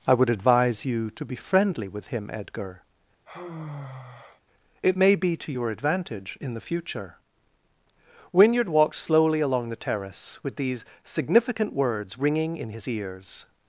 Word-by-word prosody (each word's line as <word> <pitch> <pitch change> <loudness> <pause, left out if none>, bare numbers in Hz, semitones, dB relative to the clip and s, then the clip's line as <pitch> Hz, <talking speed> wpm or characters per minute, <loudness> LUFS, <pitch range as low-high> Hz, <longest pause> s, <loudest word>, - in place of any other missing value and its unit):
I - - +7
would 130 -1 +3
advise 120 +1 +3
you 115 -4 -2
to - - -9
be 125 - -7
friendly 190 - +1
with 105 +2 -10
him, 115 -6 -6
Edgar. 95 -3 -9 2.0
It 185 0 +3
may 190 +1 +6
be 175 -1 0
to 150 - -7
your 120 -4 -2
advantage 130 - -3
in 130 -4 -6
the 115 - -7
future." 170 +5 -6 1.2
Winyard 230 +4 +7
walked 155 -1 +4
slowly 160 -1 +3
along 130 -5 0
the 115 - -6
terrace 95 -4 -2
with - - -6
these 130 -4 -3 0.2
significant 220 - +2
words 115 -6 -2
ringing 155 +4 0
in 115 - -7
his 110 +1 -8
ears. 95 -5 -6
130 Hz, 145 wpm, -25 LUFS, 110-165 Hz, 2.0 s, I